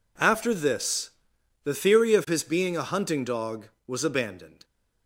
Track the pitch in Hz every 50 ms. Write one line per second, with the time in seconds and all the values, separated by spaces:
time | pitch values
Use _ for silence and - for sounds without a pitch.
0 | _ _ _ - 147 185 220 214 - 233 226 175 147 139 117 101 - - - -
1 | - - _ _ _ _ _ _ _ _ _ _ _ 147 139 - - 190 208 226
2 | 233 226 214 202 147 - 170 151 - - 156 175 185 180 175 160 135 - 175 196
3 | 196 - 160 143 127 123 120 113 113 110 113 110 104 - _ _ _ - 127 120
4 | 139 160 - 135 120 104 95 90 85 78 - _ - _ _ _ _ _ _ _
5 | _